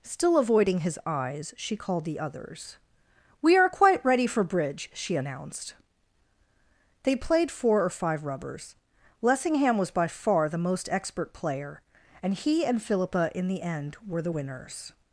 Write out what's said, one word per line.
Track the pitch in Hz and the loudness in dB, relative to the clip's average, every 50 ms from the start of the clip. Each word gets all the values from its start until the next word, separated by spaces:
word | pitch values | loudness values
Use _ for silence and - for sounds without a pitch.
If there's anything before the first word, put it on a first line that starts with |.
| _ | _
Still | - - - 330 349 339 | -14 -4 0 2 4 4
avoiding | 311 247 220 226 214 208 196 185 180 | 4 4 6 4 4 4 4 2 0
his | 156 175 156 - _ | -2 -2 -4 -4 _
eyes, | - 156 139 131 123 143 151 147 - - | -4 -4 -2 -4 -4 -6 -8 -12 -12 -12
she | - - - 220 | -12 -8 -6 -6
called | 208 - - 180 170 156 | -6 -4 -4 -4 -2 -2
the | 165 151 - | -6 -6 -6
others. | 156 151 156 - - - 165 - - - - _ _ _ _ _ _ _ _ _ _ _ _ _ | -6 -8 -8 -12 -14 -14 -14 -16 -16 -18 -18 _ _ _ _ _ _ _ _ _ _ _ _ _
"We | - 320 359 | 6 6 8
are | 381 370 370 | 8 6 4
quite | 370 - 392 392 381 - - | 6 6 6 8 8 6 4
ready | 254 254 240 247 | 2 4 4 2
for | 233 - 233 196 | 0 2 0 0
bridge," | 165 - 180 151 139 147 151 - - - | 2 0 0 0 -2 -4 -8 -12 -14 -12
she | - - - 180 | -12 -6 -4 -2
announced. | 143 127 143 131 135 147 143 - - - - - _ _ _ _ _ _ _ _ _ _ _ _ _ _ _ _ _ _ _ _ _ _ _ _ _ - | -2 -2 -4 -8 -10 -12 -12 -12 -12 -14 -14 -16 _ _ _ _ _ _ _ _ _ _ _ _ _ _ _ _ _ _ _ _ _ _ _ _ _ 0
They | 269 269 | 0 0
played | 254 - - 330 330 339 285 | 0 0 2 2 2 2 0
four | - - - 233 214 214 170 | -4 -2 2 2 4 4 2
or | 180 | 0
five | - - 190 165 156 147 156 | -2 -2 -2 -2 -2 -2 -4
rubbers. | 143 135 131 - 135 131 - - - - _ _ _ _ _ _ _ _ _ | -6 -8 -6 -8 -10 -12 -12 -14 -20 -20 _ _ _ _ _ _ _ _ _
Lessingham | - 233 262 262 - 349 311 277 285 254 233 | 2 2 2 2 2 0 0 2 2 2 2
was | 208 185 - | 2 0 0
by | _ - - | _ 0 -2
far | - - - - 226 202 165 156 151 | -2 -4 -4 0 2 2 2 2 0
the | 170 | 0
most | 170 175 180 185 180 - - | -2 0 0 -2 -2 -2 -4
expert | - 196 - - _ - 160 - - | -4 -4 -4 -6 _ -6 -8 -8 -8
player, | - - 156 139 139 143 143 151 - _ _ _ _ _ _ - - - | -6 -6 -4 -4 -4 -8 -12 -14 -18 _ _ _ _ _ _ -18 -6 -4
and | 190 196 | -4 -4
he | - - 294 311 330 339 | 0 0 0 2 2 2
and | - 247 220 - | 0 0 -2 0
Philippa | - 214 185 185 180 - 185 165 - - | 0 0 0 0 0 0 0 0 0 -2
in | 185 180 185 | -4 -4 -4
the | 190 175 | -4 -4
end | - 175 165 151 143 147 143 - 226 | -4 -4 -4 -4 -6 -8 -12 -12 -12
were | 208 170 170 | -6 -6 -4
the | 160 | -4
winners. | 175 165 151 139 135 131 127 - - - - - - - _ _ _ | -2 -4 -4 -6 -6 -10 -12 -14 -16 -16 -16 -16 -18 -20 _ _ _